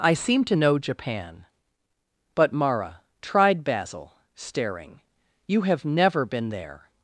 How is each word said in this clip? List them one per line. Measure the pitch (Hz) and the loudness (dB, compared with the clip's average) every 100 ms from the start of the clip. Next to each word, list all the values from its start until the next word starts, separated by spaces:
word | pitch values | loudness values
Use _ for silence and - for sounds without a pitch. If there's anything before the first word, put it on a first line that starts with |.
"I | 165 | 2
seem | 165 - 254 | 2 2 0
to | 254 | 2
know | 175 147 147 | 4 4 2
Japan." | 139 127 - 107 85 82 - _ _ _ _ _ _ _ _ | -2 -6 -6 -8 -10 -18 -20 _ _ _ _ _ _ _ _
"But, | - 156 | 2 2
Mara," | 147 143 117 90 85 _ _ | 2 0 0 -4 -12 _ _
tried | - 202 196 180 147 | 0 4 4 4 -2
Basil, | 110 90 82 73 _ _ | -4 -4 -12 -16 _ _
staring, | - - - 110 87 76 - _ _ _ _ - | -18 -8 -4 -4 -6 -12 -20 _ _ _ _ -2
"you | 208 | 0
have | 190 165 | 2 0
never | 151 156 185 170 120 | 0 2 2 2 -4
been | 123 113 | -4 -6
there!" | 104 78 71 _ _ | -8 -12 -16 _ _